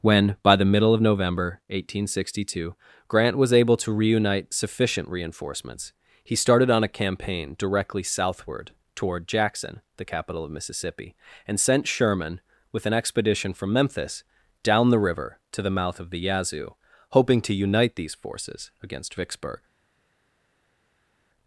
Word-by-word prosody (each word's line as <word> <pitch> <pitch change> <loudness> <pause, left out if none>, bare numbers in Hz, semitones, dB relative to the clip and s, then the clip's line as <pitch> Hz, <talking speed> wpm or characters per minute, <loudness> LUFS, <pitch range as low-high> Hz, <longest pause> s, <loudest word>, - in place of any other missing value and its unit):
When, 100 -2 +5
by 100 0 +9
the 100 0 +2
middle 105 +3 +6
of 110 - -1
November, 90 -4 +1
eighteen 100 +2 -5
sixty 100 +1 -4
two, 90 -3 -6 0.3
Grant 115 +4 +3
was 130 -2 +4
able 120 -1 +7
to 110 - -3
reunite 110 -2 +1
sufficient - - -1
reinforcements, 85 -2 -9 0.3
he - - -4
started 125 +1 +6
on 110 -2 +4
a 100 - -9
campaign 95 -6 -4
directly 100 -1 -2
southward - - -4 0.2
toward 90 -3 -5
Jackson, 105 0 -2 0.2
the - - -10
capital 80 -1 -7
of 75 - -14
Mississippi, 75 - -8 0.3
and 100 0 -3
sent 130 +7 +4
Sherman, 90 -7 0 0.3
with - - -6
an 105 - 0
expedition 110 -4 0
from 95 +2 -5
Memphis, 135 +2 -1 0.4
down 115 +3 +5
the 115 - +5
river 85 -6 -3
to - - -6
the 100 -2 -2
mouth 90 -2 -3
of 85 +1 -14
the 85 - -6
Yazoo, 95 0 -3 0.3
hoping 130 -2 +5
to 105 -1 -2
unite 105 +4 +2
these 80 -4 -7
forces - - -11
against - - -11
Vicksburg. - - -8
100 Hz, 150 wpm, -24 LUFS, 95-110 Hz, 0.4 s, by